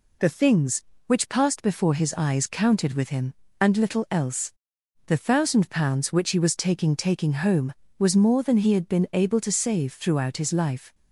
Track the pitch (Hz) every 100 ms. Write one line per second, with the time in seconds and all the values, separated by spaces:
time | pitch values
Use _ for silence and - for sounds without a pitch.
0 | _ _ 170 - 285 202 135 - - -
1 | - 247 - 233 277 - 214 - 175 147
2 | 156 - 151 135 - - 220 214 151 135
3 | 135 135 127 - - _ 202 202 220 226
4 | 220 185 131 131 - _ _ _ _ _
5 | - 160 - 262 311 233 175 165 143 135
6 | - 165 185 185 165 - 180 175 160 147
7 | 180 175 156 143 196 175 135 - - _
8 | 196 196 214 254 262 226 208 202 175 180
9 | 180 185 190 226 208 - 240 208 131 -
10 | - 147 131 - 151 175 160 127 - _
11 | _